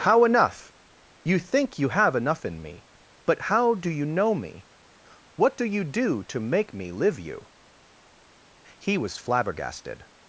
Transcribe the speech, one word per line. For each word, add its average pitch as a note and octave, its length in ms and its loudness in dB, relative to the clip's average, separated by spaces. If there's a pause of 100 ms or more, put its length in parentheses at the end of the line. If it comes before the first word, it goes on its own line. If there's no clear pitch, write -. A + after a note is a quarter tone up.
"How A3+ 220 6
enough?" A#3 480 2 (520)
"You F3+ 140 2
think C4 400 0
you C#3 120 0
have F3 260 2
enough C3 280 0
in E2+ 160 -8
me. - 280 -16 (400)
But E3 140 0 (120)
how A#3 220 2
do F3 160 -4
you D3 120 -4
know F3+ 300 0
me? F#2+ 320 -8 (680)
What A#3+ 220 2
do B3 60 -2
you G#3 200 -2
do D3+ 400 -2
to - 160 -8
make D3 340 -2
me F#2 180 -8
live C3 280 -2
you?" D2 300 -12 (1300)
He G3 200 -2
was G#2+ 200 -4
flabbergasted. D#2 880 -4 (220)